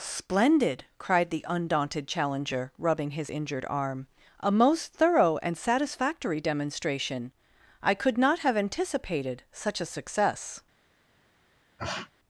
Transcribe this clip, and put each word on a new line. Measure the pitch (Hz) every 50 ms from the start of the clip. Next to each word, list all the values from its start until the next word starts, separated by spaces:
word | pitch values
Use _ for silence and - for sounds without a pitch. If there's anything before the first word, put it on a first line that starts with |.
| -
"Splendid!" | - - - - _ 185 190 226 294 320 302 247 165 127 - - _ _
cried | _ - - 190 175 175 170
the | 170 156 -
undaunted | - 175 175 170 165 170 151 147 143 - 156 139
Challenger, | - - 175 151 143 139 139 143 - 147 127 127 131 _ -
rubbing | 156 165 160 156 147 147
his | 139 160 147
injured | - - 151 151 143 147 131 - -
arm. | 135 143 139 135 131 131 135 _ _ _ _ - _ _
"A | - 202
most | 196 214 233 269 320 320 - - _
thorough | - 320 339 349 294 190 165 156 -
and | - 170 170
satisfactory | - - 233 233 262 294 262 - - 254 277 330 _ - 220 156 156
demonstration! | 151 160 151 147 143 147 - - - 160 139 135 - - 139 127 120 127 _ _ _ _ _ _ _ _ _ _ -
I | - 202
could | 196 - 262 220
not | 233 254 269 320 339
have | - 285 226
anticipated | 214 202 202 - - 370 - - 269 - - 180 143 131 131 123 123 _ _
such | - - - 214 202 -
a | 175 -
success. | - 151 - - - 208 208 170 113 - - - - - _ _ _ _ _ _ _ _ _ _ _ _ _ _ _ _ _ _ _ _ _ _ _ _ - - - - - _ _ _ _